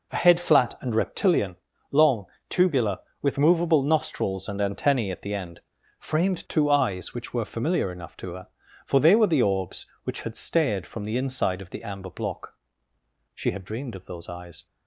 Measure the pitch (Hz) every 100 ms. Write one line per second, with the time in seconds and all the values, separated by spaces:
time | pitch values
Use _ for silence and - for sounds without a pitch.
0 | _ - 175 170 - 147 123 - 131 110
1 | 98 - 202 156 95 90 _ _ _ 143
2 | 151 113 98 _ _ - 180 139 110 95
3 | _ _ 143 139 147 170 170 156 139 156
4 | - - 104 95 - 101 101 101 143 135
5 | 101 90 101 101 87 85 _ _ _ _
6 | - 156 190 190 - 156 147 143 117 92
7 | - 120 - 123 107 117 135 180 98 90
8 | 85 - 92 90 90 _ _ - - 135
9 | 147 220 208 151 104 95 90 - - _
10 | - - 117 - - 165 143 101 - 113
11 | 104 117 135 - 101 92 92 110 110 98
12 | 95 - 107 87 - _ _ _ _ _
13 | _ _ _ - 123 95 95 113 139 98
14 | - 87 85 87 87 85 - _